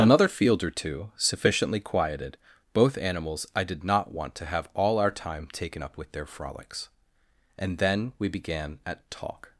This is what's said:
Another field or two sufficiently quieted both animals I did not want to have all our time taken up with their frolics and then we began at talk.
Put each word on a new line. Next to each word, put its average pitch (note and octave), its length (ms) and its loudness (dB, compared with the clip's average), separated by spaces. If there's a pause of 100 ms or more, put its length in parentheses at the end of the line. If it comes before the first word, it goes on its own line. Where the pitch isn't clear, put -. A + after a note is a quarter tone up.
Another C#3 260 8
field A2 360 2
or E2 80 -4
two D#2+ 440 -8
sufficiently - 640 0
quieted D2+ 580 -4 (340)
both C3 240 4
animals E2 580 -4
I G2+ 100 0
did F2 200 -6
not G2+ 280 2
want D2+ 240 -6
to - 100 -10
have E2 280 -4
all G#2 240 2
our G2+ 120 4
time D#2 420 -8
taken D#2+ 320 -8
up C#2 160 -10
with C#2+ 160 -12
their D2+ 140 -8
frolics - 640 -12 (680)
and F#2 200 -4
then G2+ 400 2
we G2+ 100 0
began D#2+ 580 -6
at - 240 -10
talk. - 500 -12